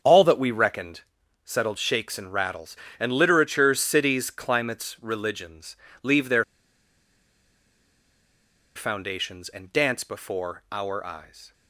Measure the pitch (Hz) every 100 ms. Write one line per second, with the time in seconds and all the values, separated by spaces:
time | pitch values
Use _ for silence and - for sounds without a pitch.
0 | - 180 175 117 131 110 107 - 87 82
1 | _ _ _ _ - 123 110 101 - 120
2 | 107 - 95 98 92 87 80 - - -
3 | 120 131 170 170 151 - 139 135 - 151
4 | 139 131 - - - 120 117 113 - -
5 | 113 110 110 101 85 80 - - - -
6 | 127 143 127 120 110 _ _ _ _ _
7 | _ _ _ _ _ _ _ _ _ _
8 | _ _ _ _ _ _ _ - 117 104
9 | 95 92 - 92 87 101 95 147 143 117
10 | - 104 - 95 90 87 _ 104 98 98
11 | 87 82 78 - - _